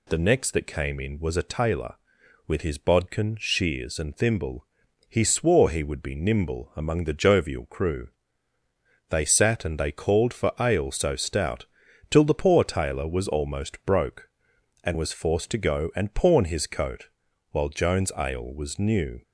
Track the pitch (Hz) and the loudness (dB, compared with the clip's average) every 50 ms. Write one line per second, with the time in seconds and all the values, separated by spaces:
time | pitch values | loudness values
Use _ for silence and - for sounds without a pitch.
0 | _ - 87 80 85 98 127 135 - - - 95 - - - 78 73 71 71 67 | _ -2 -2 0 2 2 2 2 0 -4 -4 -4 -4 -4 -6 -4 -4 -4 -4 -6
1 | 67 69 71 73 82 82 80 87 - _ - - 123 113 92 67 58 58 - _ | -8 -10 -8 -6 -4 -2 -2 -2 -4 _ -4 -2 0 0 0 -2 -6 -10 -14 _
2 | _ _ _ _ _ - _ _ _ - 80 73 - 80 73 - _ - 87 90 | _ _ _ _ _ -20 _ _ _ -4 -4 -2 -2 -4 -6 -2 _ 4 4 4
3 | 90 - - - 104 107 113 107 - - - - 95 82 71 64 60 60 - - | 4 0 -4 -4 -2 -2 -4 -6 -4 -4 -2 0 0 0 -2 -4 -8 -8 -8 -8
4 | 78 76 73 - 117 117 113 92 73 65 64 64 _ _ _ _ _ _ _ _ | -8 -8 -4 -2 0 0 0 0 -2 -6 -8 -10 _ _ _ _ _ _ _ _
5 | _ _ - 113 110 - - - - 160 180 160 107 78 76 82 73 71 76 67 | _ _ 0 0 2 2 0 2 4 6 6 8 6 6 4 -2 -4 -4 -6 -6
6 | - 71 67 73 82 104 113 107 90 71 64 62 64 - _ 76 78 80 80 87 | -8 -8 -6 -2 0 2 2 2 0 0 -4 -8 -10 -12 _ -6 -4 -2 -2 -2
7 | 85 78 73 73 - 98 101 95 82 78 65 62 60 _ - - 101 85 73 62 | -2 -4 -4 4 4 6 6 6 2 -2 -8 -8 -10 _ -6 -2 -2 -2 -2 -4
8 | 60 - _ _ _ _ _ _ _ _ _ _ _ _ _ _ _ _ _ _ | -10 -14 _ _ _ _ _ _ _ _ _ _ _ _ _ _ _ _ _ _
9 | _ _ - 80 76 - - - 104 110 117 - - 82 78 71 71 76 - - | _ _ -2 -2 2 2 4 4 4 2 2 -2 -4 -6 -4 -2 -4 -4 -4 -4
10 | - - 101 107 117 123 - - - 95 - - 120 123 110 82 69 67 - - | 0 4 4 4 4 2 -2 -2 -2 -2 -2 0 0 2 2 0 0 -4 -4 -4
11 | - 76 69 - - - - 104 92 69 58 - - _ _ _ _ _ _ _ | -4 -4 -2 -4 -6 -2 -2 -2 -2 -2 -4 -8 -12 _ _ _ _ _ _ _
12 | - _ - 151 151 151 147 - - 190 175 143 - - - 90 78 69 67 67 | -10 _ 6 6 6 6 2 2 4 4 6 6 4 2 0 -2 -2 -2 -2 -4
13 | 73 80 85 92 95 - - 76 73 71 71 69 65 - - - _ - 98 90 | -4 -2 -2 -2 -2 0 -2 -2 -2 -2 -4 -6 -6 -8 -12 -8 _ 2 2 2
14 | 73 - _ - - _ _ _ _ _ _ _ _ _ _ _ _ - 85 80 | 2 -2 _ -12 -20 _ _ _ _ _ _ _ _ _ _ _ _ -4 -2 -2
15 | 78 - - - - 82 82 82 - - - 110 95 80 73 71 80 85 - - | -4 -4 -6 -4 0 0 0 0 -2 -4 -6 -2 0 0 0 0 -2 -4 -2 -4
16 | 98 104 _ - - 180 170 135 95 78 82 76 - - - - 76 65 60 - | -4 -2 _ 2 4 6 4 4 4 2 -2 -4 -6 -6 -4 -4 -4 -4 -6 -12
17 | - _ _ _ _ _ _ _ _ _ - 78 73 73 76 - 87 87 92 95 | -18 _ _ _ _ _ _ _ _ _ -2 -2 -2 -2 -2 -2 0 2 2 0
18 | 95 - - - 71 67 65 64 58 62 69 73 76 71 - - 101 107 113 101 | 0 -2 -4 -4 -4 -4 -4 -6 -8 -10 -8 -8 -8 -8 -6 -4 0 0 0 0
19 | 78 65 60 62 _ _ | 0 -2 -6 -12 _ _